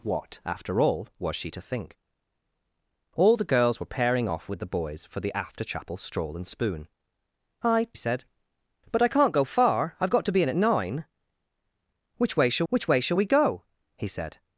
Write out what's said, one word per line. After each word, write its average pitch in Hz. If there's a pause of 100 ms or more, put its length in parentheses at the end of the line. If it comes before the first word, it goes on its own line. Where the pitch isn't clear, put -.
What, 92
after 92
all, 110 (120)
was 82
she -
to 92
think? 107 (1160)
All 208
the 220
girls 123
were 87
pairing 123
off 85
with 98
the 104
boys 78
for -
the 98
after -
chapel -
stroll 80
and 90
spoon. 87 (760)
"I 226
said. 120 (680)
"But 233
I 240
can't 262
go 139
far. 160
I've 185
got 196
to 202
be 185
in 143
at 117
nine." 156 (1120)
"Which 240
way 131
shall 165
which -
way 139
shall 175
we 202
go?" 240 (340)
he 104
said. 80 (180)